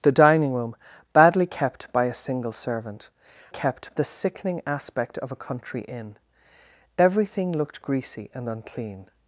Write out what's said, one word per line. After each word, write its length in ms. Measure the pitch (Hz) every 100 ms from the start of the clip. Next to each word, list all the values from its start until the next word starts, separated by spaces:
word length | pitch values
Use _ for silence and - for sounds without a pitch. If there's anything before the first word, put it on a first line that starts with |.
The 80 | 147
dining 420 | 135 151 160 143
room, 220 | 123 117 - - - _
badly 320 | 156 160 185
kept 460 | 180 - 131 - -
by 140 | 123
a 80 | 123
single 380 | 117 - 127 117
servant, 580 | 110 - 113 110 104 - _ _ - -
kept 460 | - 139 - - -
the 80 |
sickening 580 | 143 - 185 - 190 175 -
aspect 520 | 143 - - 117 -
of 140 | 127
a 40 | 131
country 460 | - 127 - 123
inn; 340 | 104 123 107 104 _ _ _ _ _ _ _ -
everything 540 | 180 196 202 - 180
looked 300 | 160 147 -
greasy 480 | - 135 - - 104
and 140 | 131 120
unclean. 600 | 113 - - 110 95 95 _